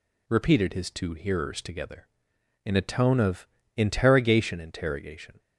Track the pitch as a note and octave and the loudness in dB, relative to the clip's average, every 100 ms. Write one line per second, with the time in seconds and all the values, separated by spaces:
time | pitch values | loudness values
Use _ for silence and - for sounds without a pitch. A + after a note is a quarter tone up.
0 | _ _ _ A2+ - C#3+ F2+ F#2+ F2+ - | _ _ _ -2 2 2 2 -4 -10 -8
1 | F2 E2 F#2+ F2+ C#2+ - - E2 C2+ D2 | -8 -8 -4 -4 -4 -8 -12 -12 -12 -14
2 | _ _ _ _ _ _ - G2 - - | _ _ _ _ _ _ -2 -2 0 0
3 | B2+ C3 G2+ F2 - _ _ - G#2+ - | 2 4 2 0 -12 _ _ -2 0 4
4 | C3 C3+ A#2 A2+ - F2 D#2+ - E2 C#2+ | 4 4 4 2 2 -10 -12 -8 -6 -6
5 | D2+ - - - _ | -10 -18 -20 -20 _